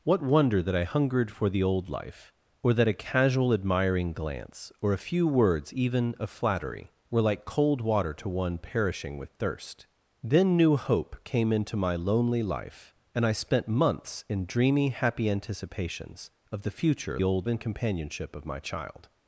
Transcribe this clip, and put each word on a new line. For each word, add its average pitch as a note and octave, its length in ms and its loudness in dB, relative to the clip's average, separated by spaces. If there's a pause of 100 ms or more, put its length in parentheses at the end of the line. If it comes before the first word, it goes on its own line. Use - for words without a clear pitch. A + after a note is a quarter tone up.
What E3+ 200 0
wonder C3 400 4
that F#2 120 0
I F2 80 2
hungered B2+ 460 0
for - 180 -2
the F#2+ 140 2
old F#2+ 260 0
life, - 460 -10 (300)
or A#2+ 100 4
that A2+ 140 4
a G#2+ 60 2
casual C3 600 2
admiring F#2 600 2
glance, D2+ 580 -8 (100)
or G2+ 120 2
a - 140 -4
few F3 200 0
words G#2 460 4
even B2 420 0
of - 160 -8
flattery, C2+ 580 -4 (220)
were A#2 100 2
like G#2+ 240 0
cold D3 360 0
water G#2 340 0
to - 140 -6
one F2+ 280 -2
perishing E2 600 -4
with C#2 180 -10
thirst! - 480 -6 (380)
Then F3 340 4
new D#3+ 180 6
hope - 480 -2
came A2+ 300 0
into G#2+ 240 0
my F2+ 180 0
lonely A#2 460 0
life, D#2 540 -6 (180)
and A#2 140 0
I A2 40 2
spent - 360 -2
months A2+ 600 -2
in G2 200 -2
dreamy, C#3 420 2
happy A#2 400 -2
anticipations - 1000 -6 (200)
of G2+ 120 -8
the C3+ 80 -4
future C3+ 500 -2
old F#2+ 280 2
and A#2 100 -2
companionship E2+ 760 -4
of D2+ 100 -12
my C#2+ 140 -6
child. - 480 -10 (180)